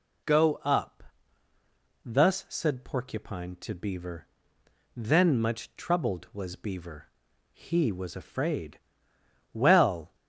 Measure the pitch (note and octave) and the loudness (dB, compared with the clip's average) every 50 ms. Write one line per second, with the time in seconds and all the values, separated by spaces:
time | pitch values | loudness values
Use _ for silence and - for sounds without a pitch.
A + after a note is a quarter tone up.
0 | _ _ _ _ _ - D3+ D3+ D#3+ D#3+ D3 - - C#3+ C#3+ A2 - - _ _ | _ _ _ _ _ 2 4 4 4 4 2 0 0 2 2 2 0 -4 _ _
1 | - - _ _ _ _ _ _ _ _ _ _ _ _ _ _ _ _ _ _ | -20 -20 _ _ _ _ _ _ _ _ _ _ _ _ _ _ _ _ _ _
2 | _ B2 A2 C3+ D#3 F#3+ F#3 - - _ - - - D#3 C3+ B2 - - - C3 | _ -2 2 4 4 4 2 -2 -10 _ -12 -2 -2 -2 -2 -2 -8 -6 -6 -6
3 | A#2+ - - G#2 - - G#2 F2+ F2+ F2+ F#2 - - - G2+ F2+ G#2+ G#2 F#2 F2+ | -6 -4 -8 -8 -6 -6 -8 -6 -6 -8 -10 -10 -8 -10 -8 -6 -4 -6 -6 -4
4 | F2 F2+ E2+ D#2+ - _ _ _ _ _ _ _ _ _ _ _ _ _ _ B2 | -6 -8 -8 -8 -12 _ _ _ _ _ _ _ _ _ _ _ _ _ _ -8
5 | A2 G#2+ C#3+ F3 F#3 F3 C#3 A#2 A2+ A2+ A2+ - - - _ - - - E3+ F3+ | -2 2 2 4 4 4 4 2 2 0 -2 -4 -10 -16 _ -16 -2 -2 -2 0
6 | D3 A2+ F#2+ E2+ - - - G#2 F#2+ F2+ F2+ - - G#2+ F#2+ F2+ E2+ F2 D#2 D2+ | 0 -2 -4 -4 -8 -12 -10 -8 -8 -8 -8 -8 -6 -6 -6 -6 -8 -10 -14 -14
7 | - _ _ _ _ _ _ _ _ _ _ _ - - E3 F3 D#3+ A#2 F#2 F2+ | -18 _ _ _ _ _ _ _ _ _ _ _ -8 -2 0 0 0 0 -2 -4
8 | F#2 F2 - F#2+ - - _ - C#3+ E3+ D#3+ G#2 D#2+ D2 - - _ _ _ _ | -6 -8 -8 -12 -14 -8 _ -4 -2 -2 -2 -4 -6 -10 -14 -20 _ _ _ _
9 | _ _ _ _ _ _ _ _ _ _ _ A2+ A#2+ D3+ F#3+ F3+ C#3+ G#2 F2+ E2+ | _ _ _ _ _ _ _ _ _ _ _ 2 6 6 8 8 6 4 2 -4
10 | D#2 - _ _ _ | -8 -14 _ _ _